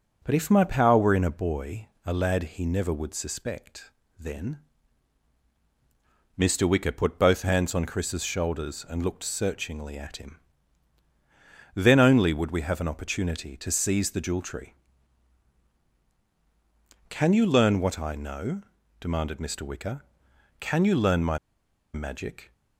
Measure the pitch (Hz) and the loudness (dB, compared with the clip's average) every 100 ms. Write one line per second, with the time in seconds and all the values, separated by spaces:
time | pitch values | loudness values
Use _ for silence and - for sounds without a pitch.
0 | _ _ - 147 - 202 180 131 117 117 | _ _ -2 -2 4 4 4 4 6 6
1 | 104 95 87 73 85 73 69 101 107 _ | 6 4 2 0 -4 -4 -8 -12 -14 _
2 | 90 90 92 92 82 - 85 92 87 76 | -6 -2 0 0 -2 -6 -2 -2 -2 -4
3 | 78 - 78 - 120 87 - - - _ | -6 -8 -10 -10 -10 -10 -14 -20 -20 _
4 | _ _ 80 73 101 147 _ _ _ _ | _ _ -10 -8 -8 -10 _ _ _ _
5 | _ _ _ _ _ _ _ _ _ _ | _ _ _ _ _ _ _ _ _ _
6 | _ _ _ - 92 - 92 92 80 - | _ _ _ 0 0 2 2 2 0 -2
7 | 87 - 92 92 95 92 90 90 82 - | -2 4 4 4 0 0 0 -2 -4 -6
8 | - 87 - 95 85 82 73 - - 85 | -6 -6 -6 -4 -2 -4 -8 -10 -8 -4
9 | 87 - - - 98 - - 78 73 73 | -4 -6 -10 -4 -4 -4 -10 -10 -12 -12
10 | 71 - 67 - _ _ _ _ _ _ | -14 -16 -18 -20 _ _ _ _ _ _
11 | _ _ _ _ _ - - - 98 135 | _ _ _ _ _ -20 -12 2 6 8
12 | 127 131 90 76 82 85 78 87 85 76 | 8 8 4 2 -2 -2 -2 -2 -4 -6
13 | - - 90 80 76 67 - - - 98 | -8 -4 -4 -4 -10 -12 -6 -4 0 0
14 | 95 95 82 90 - 65 69 _ _ _ | -2 -4 -4 -6 -6 -12 -14 _ _ _
15 | _ _ _ _ _ _ _ _ _ _ | _ _ _ _ _ _ _ _ _ _
16 | _ _ _ _ _ _ _ _ _ _ | _ _ _ _ _ _ _ _ _ _
17 | _ - 156 214 214 131 110 101 92 85 | _ 0 2 4 4 6 6 4 0 -2
18 | 78 73 73 69 101 196 - _ _ _ | -6 -6 -8 -8 -8 -10 -12 _ _ _
19 | 87 82 78 73 78 - 71 69 95 139 | -4 -2 -4 -6 -8 -8 -10 -8 -8 -8
20 | _ _ _ _ _ _ - 156 196 170 | _ _ _ _ _ _ -4 2 2 4
21 | 101 87 82 78 _ _ _ _ _ 76 | 4 2 2 -2 _ _ _ _ _ -10
22 | 73 67 64 - - _ _ | -8 -8 -12 -12 -20 _ _